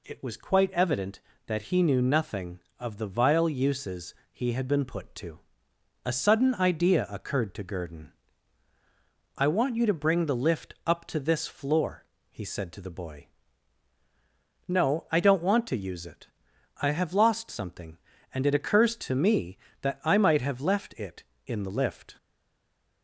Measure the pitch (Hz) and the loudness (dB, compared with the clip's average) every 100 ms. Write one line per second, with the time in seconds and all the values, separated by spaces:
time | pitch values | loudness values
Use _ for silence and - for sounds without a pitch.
0 | - 143 131 - - 190 190 185 180 117 | -12 -8 -8 -8 2 4 4 2 2 2
1 | 98 - _ _ - 110 - 180 170 127 | -2 -8 _ _ -4 -4 0 2 4 4
2 | 123 151 - 101 90 90 _ _ 120 101 | 4 2 0 -6 -6 -12 _ _ -10 -6
3 | 104 95 127 160 165 135 135 135 98 90 | -4 2 4 4 0 0 0 0 -6 -8
4 | 87 - _ _ 123 120 131 143 135 104 | -10 -18 _ _ -2 -2 0 0 0 -6
5 | - - 87 80 _ _ _ _ _ _ | -10 -12 -12 -12 _ _ _ _ _ _
6 | 123 - - 214 262 220 185 160 175 165 | -8 0 2 4 2 2 0 2 2 2
7 | 95 101 - 139 107 - 92 98 85 80 | 0 -8 -4 -2 -2 -6 -6 -4 -4 -8
8 | 76 _ _ _ _ _ _ _ _ _ | -14 _ _ _ _ _ _ _ _ _
9 | _ _ _ - 147 180 269 226 226 165 | _ _ _ 0 0 2 0 2 0 2
10 | 151 170 160 120 143 160 - - - 170 | 2 2 2 2 2 0 -6 -8 -2 -2
11 | - 156 139 160 - - 139 156 110 82 | -2 -4 0 -2 -2 -8 0 2 2 -6
12 | _ _ _ - 104 - 90 101 90 85 | _ _ _ -12 -8 -6 -6 -8 -10 -8
13 | 82 73 - _ _ _ _ _ _ _ | -10 -10 -18 _ _ _ _ _ _ _
14 | _ _ _ _ _ _ - 180 143 156 | _ _ _ _ _ _ -4 0 2 0
15 | - 170 196 190 175 233 233 110 95 87 | 0 2 4 4 2 0 0 -4 -4 -6
16 | 85 - - _ _ _ _ - 143 151 | -10 -16 -20 _ _ _ _ -4 -2 -2
17 | 170 185 226 208 - - 92 - 82 80 | -2 2 2 2 -8 -8 -8 -8 -14 -16
18 | _ _ _ 131 139 139 - 208 226 - | _ _ _ -2 0 0 2 4 4 0
19 | - 131 185 196 87 - - _ 139 139 | -2 0 2 2 -2 -12 -20 _ -4 -2
20 | 156 202 196 151 131 123 151 196 - - | 2 4 4 2 0 -2 0 0 -4 -10
21 | 98 - _ _ - 110 95 104 123 - | -10 -10 _ _ -6 -4 -2 0 -2 -4
22 | - - _ _ _ _ _ _ _ _ | -20 -20 _ _ _ _ _ _ _ _